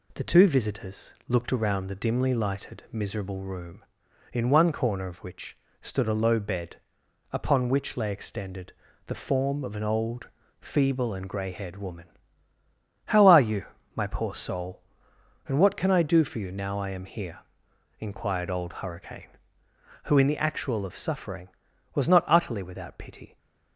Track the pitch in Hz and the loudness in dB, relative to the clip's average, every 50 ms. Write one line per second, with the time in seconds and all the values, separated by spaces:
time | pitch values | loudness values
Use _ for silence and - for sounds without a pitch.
0 | _ _ - - 131 - - 170 202 180 139 131 104 107 104 - - 95 98 - | _ _ -8 -8 -4 6 8 8 8 8 6 2 0 0 -6 -6 -10 -10 -10 -10
1 | - - - _ _ - 120 120 120 - 135 113 110 104 101 98 95 95 98 95 | -14 -14 -18 _ _ 0 0 2 2 0 -2 0 2 0 0 0 -2 -4 -6 -2
2 | - 113 117 123 131 131 127 117 110 101 95 95 - - - - - - - 110 | -2 0 0 2 0 0 0 0 0 -2 -2 -4 -8 -12 -14 -16 -14 -8 -4 -4
3 | 104 101 - 107 98 95 98 95 95 95 95 90 87 87 85 - - _ _ _ | -4 -2 -2 -4 -4 -4 -6 -6 -6 -6 -6 -6 -8 -10 -14 -16 -20 _ _ _
4 | _ _ _ _ _ - - 123 113 123 139 156 170 175 147 - - 117 101 95 | _ _ _ _ _ -6 -4 -2 0 4 4 4 4 4 2 0 -2 -2 0 -2
5 | 95 92 87 - - 92 - - - - - _ _ _ _ _ - - - 139 | -4 -6 -8 -8 -12 -12 -12 -12 -14 -16 -16 _ _ _ _ _ -14 -4 -2 0
6 | 120 110 110 110 110 117 117 113 101 107 98 87 85 - - - _ _ _ _ | 0 2 2 2 2 2 2 2 0 -2 -4 -4 -4 -8 -14 -20 _ _ _ _
7 | _ _ _ _ _ _ - - - - 147 127 127 120 131 139 - - - 123 | _ _ _ _ _ _ -8 -4 0 2 2 2 2 2 0 0 0 -2 -4 -4
8 | 113 104 101 - - - - - 98 95 92 95 90 - - _ _ _ _ _ | -2 -2 -4 -4 -6 -6 -6 -6 -8 -6 -8 -10 -12 -12 -18 _ _ _ _ _
9 | _ - 113 - - - 139 131 135 139 143 147 143 110 104 104 107 107 110 110 | _ -8 -8 -8 -2 -2 0 0 0 0 -2 -4 -4 -6 -4 -4 -2 0 0 0
10 | 113 113 117 123 - - _ _ _ _ _ _ - - - 151 139 135 135 127 | 0 -2 -6 -8 -12 -18 _ _ _ _ _ _ -18 -2 0 2 2 2 0 0
11 | 123 117 101 95 92 92 - 101 95 95 90 - 101 87 87 101 101 92 85 85 | -2 -2 -2 -4 -6 -4 -4 -4 -4 -4 -6 -6 -8 -8 -8 -6 -8 -8 -8 -10
12 | 82 _ _ _ _ _ _ _ _ _ _ _ _ _ _ _ _ _ _ _ | -16 _ _ _ _ _ _ _ _ _ _ _ _ _ _ _ _ _ _ _
13 | _ - - 214 208 196 175 151 120 107 107 101 - - - _ _ _ _ 120 | _ 2 4 8 10 10 10 10 8 4 -2 -4 -4 -8 -20 _ _ _ _ -4
14 | 107 101 - - 117 101 - - - - 101 90 90 90 - - _ _ _ _ | -4 -2 -2 -2 -2 -4 -4 -6 -6 -4 -4 -4 -6 -8 -10 -14 _ _ _ _
15 | _ _ _ _ _ _ _ _ _ - 135 143 180 202 - - 180 190 190 180 | _ _ _ _ _ _ _ _ _ -4 2 4 4 4 2 2 0 2 4 4
16 | 165 147 170 165 151 - - 117 98 90 92 98 98 98 101 101 98 95 95 92 | 4 4 4 4 4 2 -2 -6 -6 -4 -4 -4 -4 -2 -2 -2 -4 -4 -4 -6
17 | 92 - - 110 98 85 82 - _ _ _ _ _ _ _ _ _ _ _ _ | -8 -8 -8 -8 -8 -6 -8 -14 _ _ _ _ _ _ _ _ _ _ _ _
18 | 113 104 98 - - 107 95 90 87 87 92 90 87 87 - - - 92 85 85 | -8 -6 -6 -4 -4 -2 -2 -2 -2 -2 -2 -2 -4 -6 -6 -6 -6 -6 -8 -8
19 | - - - - - - - _ _ _ _ _ _ _ _ _ _ - - - | -12 -12 -14 -14 -14 -18 -20 _ _ _ _ _ _ _ _ _ _ -20 -20 -16
20 | _ - 147 143 135 139 143 - 147 156 - - - - 120 107 98 92 - - | _ 2 4 4 4 4 2 0 -2 -2 -2 -4 -4 -2 -2 -2 -2 -4 -4 -4
21 | - - 147 - - - 92 87 92 - _ _ _ _ _ _ _ _ _ 151 | -4 -2 -4 -4 -6 -8 -8 -8 -10 -16 _ _ _ _ _ _ _ _ _ 0
22 | 127 151 185 175 - - 156 170 - - 117 101 92 87 92 98 90 - - - | 4 6 6 4 6 6 4 4 4 2 -4 -6 -6 -8 -8 -10 -10 -10 -10 -12
23 | - - - - - - - _ _ _ _ _ _ _ _ | -12 -12 -12 -14 -16 -18 -20 _ _ _ _ _ _ _ _